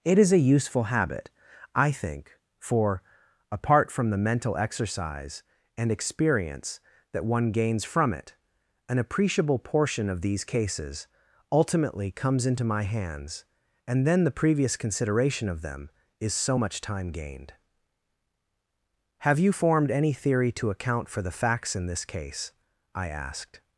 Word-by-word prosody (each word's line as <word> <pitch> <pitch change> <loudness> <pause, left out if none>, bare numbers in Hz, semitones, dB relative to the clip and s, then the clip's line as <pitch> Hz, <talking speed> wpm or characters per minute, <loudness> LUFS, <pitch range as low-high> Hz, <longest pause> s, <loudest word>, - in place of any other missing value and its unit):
It 180 +4 +4
is 205 -3 +8
a 190 - +9
useful 135 -4 +4
habit, 110 -4 -1 0.5
I 140 +4 +5
think, 75 - -9 0.2
for, 105 -5 0 0.5
apart 150 +8 +4
from 120 -4 -1
the 100 - 0
mental 115 +5 0
exercise 85 - -5 0.3
and 115 0 0
experience 105 - -1 0.3
that - - -4
one 120 0 +1
gains 115 -1 0
from - - +2
it, - - -11 0.5
an 125 - 0
appreciable 145 - +1
portion 135 -7 0
of 90 -3 -4
these 100 0 -2
cases 80 - -4 0.5
ultimately 145 - +2
comes 130 +5 0
into 125 -1 0
my 105 -2 0
hands, 85 -8 -6 0.4
and 130 +3 +2
then 175 +2 +5
the 155 - 0
previous 150 -6 +3
consideration 115 +3 0
of 85 -4 -5
them 70 -1 -11 0.3
is 110 -2 -2
so 130 -1 +2
much 115 -6 -1
time 95 -5 -6
gained." 70 -5 -12 1.7
"Have 145 0 +4
you 190 +4 +5
formed 160 -6 +3
any 150 +2 +2
theory 125 -2 +1
to 110 -4 -2
account 120 +3 -3
for 105 - -5
the 90 -3 -7
facts 120 -2 0
in 90 -2 -4
this 90 -1 -4
case?" 70 -1 -8 0.4
I 95 -2 -4
asked. 75 -3 -9
115 Hz, 145 wpm, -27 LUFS, 95-135 Hz, 1.7 s, a